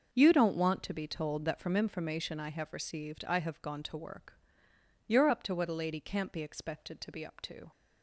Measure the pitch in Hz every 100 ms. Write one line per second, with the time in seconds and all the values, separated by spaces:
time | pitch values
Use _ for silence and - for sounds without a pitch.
0 | _ - 302 330 220 - 180 190 - 160
1 | 151 - 156 151 156 - 175 185 220 -
2 | 160 160 - 156 151 156 151 151 - 156
3 | 151 151 - 180 160 151 151 147 147 151
4 | 160 - - _ _ _ _ _ _ _
5 | - 226 302 254 - 175 170 160 160 156
6 | - 202 190 170 151 - - 151 - 165
7 | - 160 156 - - - 165 _ _ _